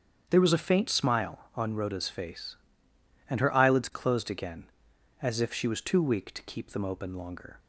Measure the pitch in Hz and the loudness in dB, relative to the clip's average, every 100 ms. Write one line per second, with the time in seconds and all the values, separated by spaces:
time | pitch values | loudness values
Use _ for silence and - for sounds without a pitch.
0 | _ _ _ 185 180 160 - 190 - - | _ _ _ 4 6 2 2 2 2 0
1 | 131 117 104 - - - 113 107 104 95 | 2 2 -2 -8 -12 -4 -2 -2 -2 -4
2 | - - 85 - - - _ _ _ _ | -6 -6 -10 -10 -14 -16 _ _ _ _
3 | _ _ - 113 139 131 131 131 113 - | _ _ -6 0 2 6 6 4 0 -4
4 | 127 120 - 95 90 82 - _ _ _ | 0 0 -2 -6 -8 -10 -16 _ _ _
5 | _ _ 131 113 117 - 120 110 - 185 | _ _ -4 -2 -2 -2 -4 -4 0 2
6 | 151 107 - - - - - 107 95 95 | 2 0 -2 -16 -10 -10 -8 -4 -4 -4
7 | 95 92 90 90 - - | -6 -8 -10 -12 -14 -20